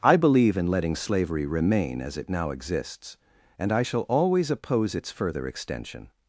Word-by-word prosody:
I 180 - +9
believe 130 - +6
in 90 - 0
letting 85 -3 0
slavery 85 -6 -1
remain 80 -3 0
as 65 - -8
it - - -8
now 85 -4 -3
exists, 65 -2 -7 0.4
and 100 +3 -1
I 115 +3 +3
shall 120 -1 -2
always 180 +1 +3
oppose 115 -8 -1
its - - -6
further 65 - -4
extension. 65 - -9
95 Hz, 170 wpm, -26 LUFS, 80-120 Hz, 0.4 s, I